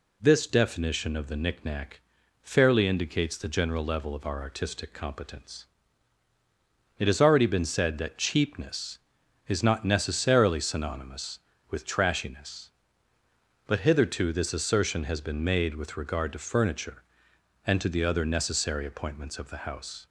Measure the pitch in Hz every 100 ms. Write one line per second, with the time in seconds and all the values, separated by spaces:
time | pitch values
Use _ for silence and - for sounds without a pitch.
0 | _ _ 120 156 - 120 110 - 82 78
1 | 85 78 73 76 85 - 80 71 69 -
2 | _ _ _ _ - - 131 120 98 92
3 | 85 - 85 - 80 85 82 82 78 80
4 | 73 71 78 71 69 - - - - -
5 | 76 69 - 71 - - - _ _ _
6 | _ _ _ _ _ _ _ _ _ _
7 | 101 95 151 151 117 92 82 - 85 78
8 | 82 - - 147 143 - 69 - - -
9 | _ _ _ _ - 92 110 110 98 101
10 | - 82 - 127 104 78 - 80 76 67
11 | 65 67 - - _ _ _ 78 - -
12 | 92 90 - 67 69 - - _ _ _
13 | _ _ _ _ _ _ - 104 113 151
14 | 98 - 87 80 85 85 - 107 98 -
15 | 71 80 78 76 85 92 82 76 73 -
16 | 73 85 78 76 - 117 107 78 - -
17 | _ _ _ _ _ _ - 98 92 85
18 | 85 85 80 82 - 80 - 73 71 -
19 | 78 73 73 - 76 76 - 73 - -
20 | -